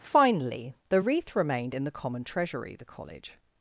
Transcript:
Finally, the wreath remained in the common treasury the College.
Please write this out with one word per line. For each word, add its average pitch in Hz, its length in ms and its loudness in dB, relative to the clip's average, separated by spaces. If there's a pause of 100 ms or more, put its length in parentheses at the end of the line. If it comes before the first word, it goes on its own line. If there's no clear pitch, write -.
Finally, 143 680 4 (160)
the 190 100 6
wreath 254 380 0
remained 127 400 0
in 135 120 -4
the 147 60 -2
common 123 320 -6
treasury 165 520 -6
the - 100 -20
College. - 540 -16 (220)